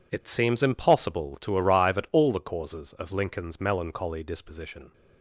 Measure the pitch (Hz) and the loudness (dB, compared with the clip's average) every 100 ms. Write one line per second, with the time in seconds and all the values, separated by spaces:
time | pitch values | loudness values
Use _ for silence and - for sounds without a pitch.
0 | _ 104 - - 117 120 135 123 - 156 | _ -8 -2 0 2 2 2 2 4 4
1 | - 82 71 69 - 95 92 95 92 95 | 4 -2 -6 -8 -2 2 4 6 4 2
2 | - 160 151 95 - 87 76 82 73 - | 2 4 4 2 -4 -8 -6 -8 -10 -10
3 | 85 95 98 - 85 80 98 95 85 - | -6 -2 -2 -4 -8 -4 -2 0 -2 -6
4 | 87 80 80 82 - 82 80 82 67 _ | -6 -6 -8 -10 -10 -14 -14 -16 -20 _
5 | _ _ | _ _